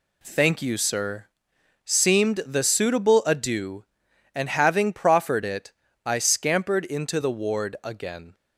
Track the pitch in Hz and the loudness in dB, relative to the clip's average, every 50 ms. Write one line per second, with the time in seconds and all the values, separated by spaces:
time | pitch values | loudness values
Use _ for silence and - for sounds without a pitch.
0 | _ _ _ _ _ - - - 147 160 160 - 143 127 113 104 - - - 104 | _ _ _ _ _ -6 0 2 2 2 2 0 -2 -4 -2 -2 -2 -2 -2 -2
1 | 101 101 101 104 - _ _ _ _ _ _ _ _ _ _ _ _ - - - | -4 -4 -6 -10 -14 _ _ _ _ _ _ _ _ _ _ _ _ -4 0 2
2 | - 185 190 196 208 220 220 190 - 135 139 139 131 - - - 208 233 240 247 | 2 4 4 4 4 2 0 -2 -6 -2 -2 -2 0 0 0 2 2 2 2 2
3 | 196 214 220 220 214 156 156 143 120 127 117 107 98 95 95 101 _ _ _ _ | 4 4 4 4 4 2 -2 0 0 -2 -2 -2 -4 -6 -10 -12 _ _ _ _
4 | _ _ _ _ _ _ _ 139 135 135 - 147 147 160 165 202 208 208 190 - | _ _ _ _ _ _ _ -6 -6 -4 0 4 4 4 4 2 0 0 -2 2
5 | - 175 160 170 - - 135 113 104 101 98 101 _ - _ _ _ _ _ _ | 4 4 4 4 4 0 -2 -2 -2 -4 -6 -6 _ -12 _ _ _ _ _ _
6 | _ 120 120 120 - - - - - 151 165 185 185 - 196 190 165 - 143 147 | _ -4 -4 0 0 0 0 0 0 0 0 0 0 0 -2 -2 -2 -4 -6 -6
7 | 151 - - 156 143 135 120 110 107 107 107 107 104 104 101 - - 117 113 101 | -6 -4 -4 -2 -2 -2 -2 -2 -4 -2 -2 -2 -4 -6 -8 -10 -10 -12 -10 -8
8 | 101 90 87 87 85 85 90 _ _ _ _ | -10 -10 -10 -12 -16 -20 _ _ _ _ _